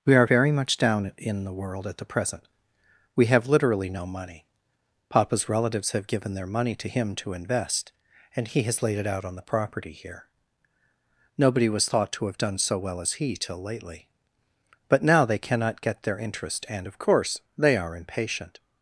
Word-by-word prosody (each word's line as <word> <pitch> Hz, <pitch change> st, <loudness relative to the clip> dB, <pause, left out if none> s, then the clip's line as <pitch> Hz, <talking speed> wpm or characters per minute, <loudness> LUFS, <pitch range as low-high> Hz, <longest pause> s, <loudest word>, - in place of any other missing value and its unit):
We 135 Hz, -, +8 dB
are 125 Hz, -1 st, +9 dB
very 125 Hz, +4 st, +6 dB
much 135 Hz, -2 st, +2 dB
down 105 Hz, -6 st, +2 dB
in 100 Hz, -4 st, -5 dB
the 95 Hz, -, -8 dB
world 95 Hz, +1 st, -8 dB
at 90 Hz, -5 st, -8 dB
the -, -, -10 dB
present. -, -, -3 dB, 0.7 s
We 120 Hz, -, +7 dB
have 125 Hz, +1 st, +4 dB
literally 115 Hz, -11 st, +3 dB
no 95 Hz, -1 st, -8 dB
money. 90 Hz, -3 st, -11 dB, 0.6 s
Papa's -, -, +2 dB
relatives 110 Hz, -2 st, 0 dB
have 105 Hz, -2 st, -3 dB
given 110 Hz, -3 st, -4 dB
their 95 Hz, -1 st, -7 dB
money 115 Hz, +4 st, -1 dB
to -, -, -8 dB
him 115 Hz, -6 st, -2 dB
to 100 Hz, -, -6 dB
invest, 90 Hz, +8 st, -2 dB, 0.4 s
and 120 Hz, -3 st, -3 dB
he 145 Hz, +5 st, +1 dB
has 120 Hz, +1 st, 0 dB
laid 105 Hz, -3 st, 0 dB
it 105 Hz, -, -3 dB
out 95 Hz, -2 st, -3 dB
on 90 Hz, 0 st, -9 dB
the 90 Hz, -, -13 dB
property 110 Hz, +2 st, -4 dB
here. -, -, -16 dB, 1.1 s
Nobody 130 Hz, -4 st, +5 dB
was 105 Hz, -2 st, +3 dB
thought -, -, 0 dB
to -, -, -3 dB
have -, -, -9 dB
done 100 Hz, -2 st, -2 dB
so 105 Hz, 0 st, +2 dB
well 90 Hz, -2 st, -7 dB
as -, -, +1 dB
he 145 Hz, -7 st, -4 dB
till 90 Hz, -1 st, -6 dB
lately; 100 Hz, -5 st, -11 dB, 0.8 s
but 135 Hz, -, +4 dB
now 160 Hz, -2 st, +7 dB
they 110 Hz, -2 st, 0 dB
cannot 115 Hz, -2 st, -2 dB
get -, -, -3 dB
their -, -, -2 dB
interest, -, -, -6 dB
and, -, -, -7 dB
of -, -, -14 dB
course, -, -, +3 dB, 0.2 s
they 150 Hz, -4 st, +6 dB
are 85 Hz, -5 st, -5 dB
impatient. 110 Hz, +6 st, -6 dB
110 Hz, 195 wpm, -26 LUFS, 95-120 Hz, 1.1 s, are